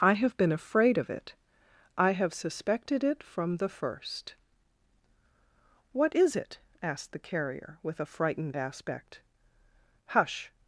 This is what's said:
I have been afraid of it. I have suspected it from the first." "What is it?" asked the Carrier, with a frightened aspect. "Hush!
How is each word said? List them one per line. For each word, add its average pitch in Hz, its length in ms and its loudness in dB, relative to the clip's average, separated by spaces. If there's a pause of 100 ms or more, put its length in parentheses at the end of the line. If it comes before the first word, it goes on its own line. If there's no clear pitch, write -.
I 190 100 8
have 226 220 0
been 175 160 4
afraid 220 460 2
of 139 120 -2
it. - 260 -10 (600)
I 185 160 6
have 185 200 0
suspected 233 680 -2
it 285 180 0
from 175 360 -4
the 190 120 -2
first." - 640 -8 (1600)
"What 302 240 0
is 339 200 4
it?" - 220 -6 (240)
asked 165 300 -6
the 165 80 -10
Carrier, 147 640 -6
with 156 160 -6
a 151 60 -2
frightened 156 500 -2
aspect. 135 680 -8 (840)
"Hush! - 460 0 (160)